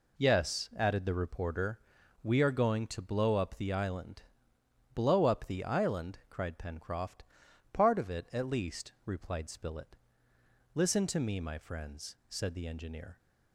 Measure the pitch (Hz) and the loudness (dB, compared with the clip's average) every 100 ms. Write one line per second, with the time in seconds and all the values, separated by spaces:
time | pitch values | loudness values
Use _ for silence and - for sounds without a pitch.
0 | _ _ 135 101 80 - - - 110 101 | _ _ 6 6 4 -4 -6 2 2 2
1 | 95 90 90 - 87 82 98 113 _ _ | 0 0 -2 -2 -2 0 -2 -4 _ _
2 | _ _ 110 127 143 127 117 110 113 - | _ _ 0 4 4 4 2 2 -2 -8
3 | 92 104 110 104 92 - 98 95 98 92 | -2 2 4 4 0 -2 -2 0 -2 -4
4 | 85 - - _ _ _ _ _ _ - | -8 -16 -20 _ _ _ _ _ _ 0
5 | 120 190 143 107 - 92 90 143 202 95 | 4 6 6 4 -2 -4 -2 0 2 0
6 | 85 98 _ - 90 82 90 80 - 85 | -4 -10 _ -4 -4 -4 -10 -10 -6 -4
7 | 90 - - - - - _ - 214 214 | -4 -8 -20 -20 -20 -20 _ 4 4 4
8 | 98 85 - 120 131 135 87 - - _ | -2 -4 -2 -4 0 0 -2 -6 -14 _
9 | - 92 - 85 80 - 82 80 - - | -6 -6 -4 -6 -6 -8 -8 -8 -12 -20
10 | _ _ _ _ _ _ _ 143 180 208 | _ _ _ _ _ _ _ 0 2 2
11 | 190 170 113 95 82 78 - 80 73 73 | 2 0 0 0 -2 -6 -6 -8 -6 -10
12 | - - _ - 95 85 82 80 82 80 | -14 -16 _ -4 -4 -4 -6 -6 -8 -10
13 | 85 - _ _ _ | -12 -16 _ _ _